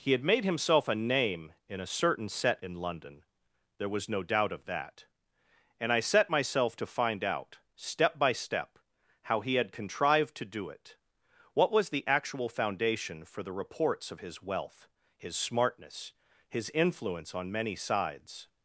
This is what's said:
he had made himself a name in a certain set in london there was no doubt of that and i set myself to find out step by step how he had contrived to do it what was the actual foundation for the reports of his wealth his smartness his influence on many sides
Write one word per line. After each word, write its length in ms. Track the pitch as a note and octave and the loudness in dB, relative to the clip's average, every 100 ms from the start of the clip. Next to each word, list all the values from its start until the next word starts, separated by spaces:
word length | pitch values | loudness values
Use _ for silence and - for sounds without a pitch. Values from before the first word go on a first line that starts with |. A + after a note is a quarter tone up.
he 120 | C3+ | 4
had 100 | B2+ | 2
made 220 | C#3+ A#3 | 4 2
himself 420 | F#3+ E3 - D#3 - | 2 0 4 4 6
a 80 | |
name 560 | G#2+ A2+ C3+ A2+ F2 D#2+ - _ | 0 2 2 2 -2 -8 -18 _
in 100 | F#2+ | -8
a 60 | |
certain 420 | F#2 - F3 D3+ G#2 | -6 2 2 2 -4
set 320 | - B2+ - | 0 0 0
in 140 | F#2 | -6
london 480 | F2 F2 E2 D2 C#2+ _ _ _ _ _ _ | -6 -6 -6 -12 -18 _ _ _ _ _ _
there 100 | G2+ | -4
was 180 | G#2 G2 | -4 -2
no 160 | G2+ | -4
doubt 300 | F2 A2 G#2 | 2 2 2
of 100 | E2+ | -2
that 440 | - E2+ C2 - - _ _ _ _ _ _ _ | -6 -6 -6 -14 -20 _ _ _ _ _ _ _
and 140 | A2+ | 0
i 80 | A#2 | 0
set 300 | - G#3 G3+ | 4 4 4
myself 480 | D#3 C3 C#3 A#2+ - | 0 2 2 2 0
to 100 | G#2 | -6
find 380 | - A#2 G#2 | 0 0 0
out 320 | G2 D2+ C2 - _ | -2 -2 -6 -20 _
step 420 | - - - D#3+ C#3+ | -14 -12 2 0 4
by 140 | C#3 | 2
step 480 | A#2 - G2 - _ _ _ _ _ | 2 -2 -4 -4 _ _ _ _ _
how 180 | - A2+ | -2 -2
he 140 | A2+ | 2
had 180 | B2+ A2 | 0 0
contrived 600 | - G2 - C#3+ D#3 D3 - | -4 -10 2 4 4 2 -6
to 80 | |
do 240 | G#2+ G#2+ F2 | -8 -6 -8
it 260 | - - - _ _ _ _ - | -10 -20 -20 _ _ _ _ -4
what 160 | - F#3 | 2 4
was 180 | A3 G3+ | 4 2
the 180 | C#3+ - | -2 2
actual 400 | C#3+ - C3+ A#2+ | 2 2 -4 -4
foundation 760 | - A2 F#2+ A2+ A2+ - D#2+ | 0 -2 2 0 0 -4 -10
for 160 | D#2+ - | -12 -10
the 100 | F#2 | -6
reports 600 | F#2 - - D#3 G#2+ - | -6 -8 -2 0 0 -6
of 100 | F#2 | -12
his 220 | F#2+ D#2+ | -12 -12
wealth 480 | F#2 F#2 - - - _ _ _ | -4 -4 -4 -14 -20 _ _ _
his 160 | F2+ | -8
smartness 800 | - - A#2 B2 - E2 - - _ _ _ _ | -6 -2 2 0 0 -18 -14 -16 _ _ _ _
his 220 | A#2+ G#2+ | -6 -2
influence 600 | D#3 F3 - A2 E2+ D#2 | 2 2 0 -4 -4 -6
on 160 | F#2 F2+ | -8 -4
many 240 | G#2+ A2+ | -4 -4
sides 760 | F2+ - G#2 E2+ D2 - - - _ | -6 -2 0 0 -6 -16 -20 -20 _